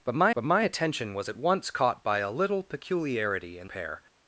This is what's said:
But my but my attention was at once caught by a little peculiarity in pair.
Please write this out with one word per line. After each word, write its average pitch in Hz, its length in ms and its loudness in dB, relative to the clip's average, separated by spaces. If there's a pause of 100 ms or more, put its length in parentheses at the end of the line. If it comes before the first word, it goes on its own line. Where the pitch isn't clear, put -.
But 123 120 -2
my 180 160 6
but 117 120 0
my 175 160 4
attention 151 540 0
was 98 140 -2
at 101 80 -6
once 170 340 0
caught - 340 2
by 104 140 2
a 101 120 0
little 190 320 0
peculiarity 107 960 -2
in 95 120 -12
pair. 85 380 -8 (260)